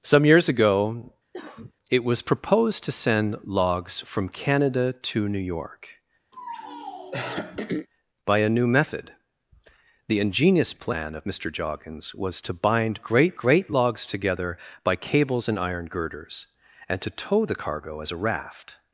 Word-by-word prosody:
Some 145 0 +7
years 165 +3 +8
ago, 110 -1 +2 0.7
it 125 -1 +3
was 120 -1 0
proposed 220 +1 +2
to 150 - -2
send 110 -3 +1
logs 90 -1 -1
from 100 -4 -5
Canada 135 +1 +1
to 115 -4 -3
New 100 -1 -3
York, 90 - -8 2.4
by 100 0 +3
a 105 +1 +3
new 120 +2 +3
method. 135 +6 +1 0.9
The 110 -2 +1
ingenious 145 - +4
plan 80 -1 -6
of 80 - -12
Mister - - -3
Joggins 80 -2 -7
was 95 -3 -4
to - - -5
bind 110 +3 +1
great 145 +11 +3
great 180 +5 +3
logs 125 -5 +1
together 90 -3 -3 0.3
by - - +2
cables 135 -6 +1
and 110 -2 0
iron 90 -2 -4
girders 80 0 -6 0.4
and - - -2
to - - -4
tow 215 +2 0
the - - -3
cargo 75 +1 -7
as 75 - -2
a 85 - -7
raft. - - -5
110 Hz, 140 wpm, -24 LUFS, 90-130 Hz, 2.4 s, years